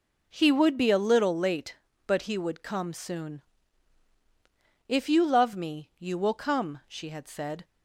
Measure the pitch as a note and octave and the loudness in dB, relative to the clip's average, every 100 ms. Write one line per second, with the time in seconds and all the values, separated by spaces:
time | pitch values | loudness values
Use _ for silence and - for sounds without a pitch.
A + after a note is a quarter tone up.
0 | _ _ _ - D#4 C4+ D#4 C4 B3 G3 | _ _ _ 2 4 6 4 4 2 4
1 | G#3 A#3 G3 E3 F#3 E3 - - _ _ | 4 4 4 2 0 -2 -8 -18 _ _
2 | - F#3+ G3+ G#3 E3+ D#3+ - G#3 F3 D#3+ | -2 -2 -2 -4 -4 -6 -8 -6 -6 -10
3 | - E3+ D#3 D3 _ _ _ _ _ _ | -10 -8 -8 -12 _ _ _ _ _ _
4 | _ _ _ _ _ _ _ _ - C4 | _ _ _ _ _ _ _ _ -4 -4
5 | C4+ D#4 E4 B3+ B3 G3 E3 D3+ D3 _ | 2 2 4 4 2 -2 -8 -10 -14 _
6 | F3+ F3 G3+ A3 C#4+ C#4+ F3 C#3+ _ - | -8 -2 -2 -2 -2 -2 -4 -10 _ -14
7 | D#3 D#3 - - D3 D#3 - _ | -12 -14 -14 -10 -8 -10 -14 _